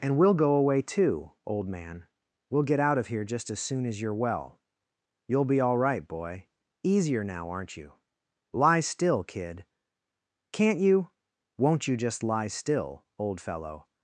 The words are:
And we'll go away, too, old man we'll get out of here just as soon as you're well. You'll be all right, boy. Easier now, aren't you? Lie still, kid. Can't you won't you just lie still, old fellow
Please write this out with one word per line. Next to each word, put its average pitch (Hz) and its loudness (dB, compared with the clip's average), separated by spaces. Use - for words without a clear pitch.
And 139 0
we'll 190 6
go 147 4
away, 139 4
too, 101 -2
old 104 -4
man 87 -10
we'll 143 2
get 139 2
out 143 2
of 113 -4
here 110 -4
just 113 -6
as 107 -6
soon 131 -4
as 107 -4
you're 107 -4
well. 104 -4
You'll 135 2
be 135 2
all 123 2
right, 123 0
boy. 85 -10
Easier 165 2
now, 87 -6
aren't 92 -8
you? 76 -16
Lie 160 4
still, 151 0
kid. 90 -10
Can't 214 2
you 190 4
won't 147 2
you 131 2
just 117 -4
lie 110 -2
still, 95 -4
old 101 -4
fellow 80 -10